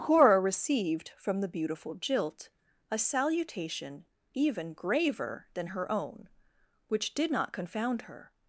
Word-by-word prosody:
Cora 290 -11 +9
received 190 - 0
from 195 -1 -2
the 195 - 0
beautiful 160 -2 -5
jilt 185 - -2 0.4
a 220 - -1
salutation 255 - -1 0.3
even 250 - 0
graver 275 - -1
than 175 -1 -5
her 185 +1 -4
own, 210 -2 -4 0.6
which 215 -1 -1
did 315 +3 +1
not 285 - 0
confound 220 +7 -3
her. - - -17
205 Hz, 125 wpm, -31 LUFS, 175-270 Hz, 0.6 s, Cora